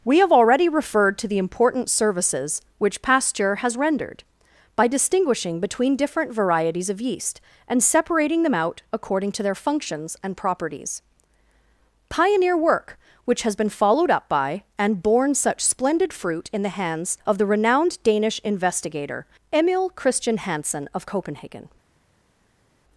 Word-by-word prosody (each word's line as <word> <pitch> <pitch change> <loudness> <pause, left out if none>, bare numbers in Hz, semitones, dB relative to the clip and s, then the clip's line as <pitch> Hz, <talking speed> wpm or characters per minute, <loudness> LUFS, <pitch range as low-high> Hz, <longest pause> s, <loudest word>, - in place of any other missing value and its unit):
We 260 +7 +4
have 390 -1 +5
already 260 +5 +7
referred 210 -11 +2
to 230 - -4
the 205 -2 -2
important 240 +6 0
services 180 - +1 0.2
which 205 -1 -1
Pasteur 255 -7 +2
has 240 +3 -2
rendered 290 -2 -2 0.5
by 220 +1 +4
distinguishing 240 - +1
between 250 +7 -1
different 290 0 -2
varieties 175 -3 0
of 205 -1 -5
yeast, 250 +2 -5 0.3
and 245 0 +1
separating 325 +2 +3
them 310 -6 +2
out 165 +1 -3
according 200 -2 -3
to 220 - -5
their 200 -1 0
functions 185 - -5
and 195 -1 -7
properties 175 -6 -5 1.1
pioneer 360 0 +3
work 320 -1 0 0.3
which 245 -1 0
has 220 -3 -1
been 215 +1 -1
followed 215 - +3
up - - 0
by 140 +9 -2
and 205 -3 -1
borne 245 +6 +3
such - - +1
splendid 320 +7 +2
fruit 170 -3 -6
in 210 -2 -4
the 205 - -2
hands 175 -2 -4
of 215 -1 +2
the 210 - +2
renowned 235 - +2
Danish 220 -1 +1
investigator, 175 - -4 0.3
Emil 365 +4 +2
Christian 255 -5 0
Hansen 150 -5 -5
of 185 - -7
Copenhagen. 175 -7 -10
220 Hz, 145 wpm, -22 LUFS, 190-275 Hz, 1.1 s, already